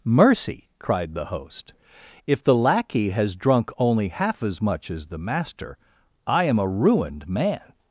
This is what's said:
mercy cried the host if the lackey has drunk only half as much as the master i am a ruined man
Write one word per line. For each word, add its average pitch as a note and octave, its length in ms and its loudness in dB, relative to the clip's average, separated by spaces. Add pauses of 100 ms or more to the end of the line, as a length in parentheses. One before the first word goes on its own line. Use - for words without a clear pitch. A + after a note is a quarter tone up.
mercy F3 640 2 (120)
cried F2 340 -2
the D#2+ 120 -6
host - 500 -12 (500)
if C#3+ 180 -2
the C3 120 6
lackey A#2 560 0
has G#2 240 -2
drunk A#2+ 420 2
only A#2 300 2
half G3 340 -4
as G2+ 180 -4
much G2+ 300 -2
as D#2+ 200 -8
the D#2+ 100 -10
master B2+ 580 -8 (480)
i E3+ 200 0
am C3 120 2
a G2 100 2
ruined F#2+ 640 0
man C#3+ 320 -2 (300)